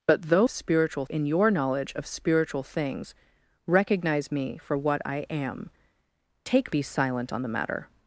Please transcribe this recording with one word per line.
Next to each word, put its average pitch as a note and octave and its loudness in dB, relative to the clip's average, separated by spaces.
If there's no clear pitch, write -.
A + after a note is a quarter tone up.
But D#3 4
though E3+ 4
spiritual, D#3+ 0
in D3+ -2
your F#3 4
knowledge C#3 0
of D3 -8
spiritual D#3+ 0
things, D3+ -6
recognize E3+ 2
me C#3+ -2
for - -2
what C#3+ 0
I C#3 -4
am, C#3 -6
take B3+ 2
be D3+ 0
silent B2+ -2
on A#2+ -4
the B2 -4
matter. - -4